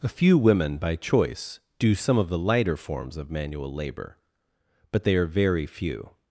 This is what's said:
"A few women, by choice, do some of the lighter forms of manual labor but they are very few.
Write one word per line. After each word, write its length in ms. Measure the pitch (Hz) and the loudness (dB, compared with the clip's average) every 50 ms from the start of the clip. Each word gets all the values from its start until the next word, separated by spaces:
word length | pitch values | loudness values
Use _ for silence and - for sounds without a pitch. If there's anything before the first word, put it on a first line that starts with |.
| - | -4
"A 60 | 117 | -6
few 280 | - - 175 185 185 | -2 2 4 6 6
women, 400 | 151 113 110 104 92 80 73 73 | 8 6 6 4 4 2 -2 -2
by 180 | 73 82 82 82 | -4 -2 -4 -4
choice, 640 | 80 - - - 95 92 - - - - - - - _ _ _ _ | -4 -2 0 2 2 2 0 -4 -10 -12 -14 -16 -18 _ _ _ _
do 160 | 120 110 104 | 2 2 2
some 220 | - - - 127 | 2 2 2 2
of 120 | 113 98 82 | 2 2 0
the 80 | 90 | -2
lighter 400 | 85 85 101 117 120 117 90 76 | -2 0 0 0 0 0 0 -2
forms 400 | 71 - - 78 65 65 65 76 | -4 -6 -8 -8 -8 -8 -8 -10
of 120 | 78 73 71 | -10 -10 -6
manual 420 | 80 76 73 76 73 73 69 67 69 | -6 -6 -6 -6 -8 -8 -8 -8 -6
labor 440 | 73 76 69 - - 50 - - _ _ _ _ _ _ _ _ _ _ _ _ _ _ _ | -6 -6 -6 -8 -10 -14 -14 -16 _ _ _ _ _ _ _ _ _ _ _ _ _ _ _
but 120 | - 104 - | -4 0 2
they 120 | 101 95 | 2 2
are 100 | 90 87 | 2 2
very 400 | 80 80 101 101 95 90 82 73 | 2 2 2 2 2 2 0 -2
few. 460 | 69 - - - 80 64 50 - - _ _ _ _ | -6 -8 -6 -6 -6 -6 -6 -12 -16 _ _ _ _